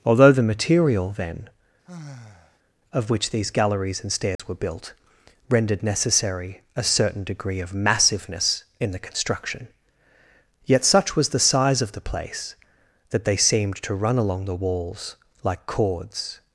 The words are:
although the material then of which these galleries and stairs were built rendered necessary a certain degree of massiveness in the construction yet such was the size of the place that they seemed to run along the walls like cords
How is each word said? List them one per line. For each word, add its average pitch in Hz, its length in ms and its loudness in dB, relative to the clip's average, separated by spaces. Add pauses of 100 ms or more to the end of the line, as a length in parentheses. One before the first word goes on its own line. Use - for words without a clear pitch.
although 123 280 8
the 131 120 4
material 110 680 2
then 92 380 -8 (1400)
of 117 180 -2
which 113 200 0
these 107 220 -2
galleries 98 500 0
and 104 100 -8
stairs - 360 -4
were 95 80 -8
built 85 380 -8 (560)
rendered 110 340 2
necessary 98 800 -2 (140)
a 117 80 -4
certain 104 400 0
degree 95 360 -4
of 90 140 -8
massiveness - 880 0 (160)
in 110 120 -2
the 90 80 -6
construction - 680 -6 (960)
yet 131 200 4
such - 300 4
was 151 140 2
the 127 100 -2
size 135 420 2
of 113 100 -2
the - 100 -12
place - 540 -8 (560)
that 107 140 -2
they 101 120 2
seemed 104 400 2
to - 160 -6
run 107 240 0
along 95 280 0
the 95 100 -4
walls 90 640 -4 (260)
like 92 240 -4
cords - 720 -4 (140)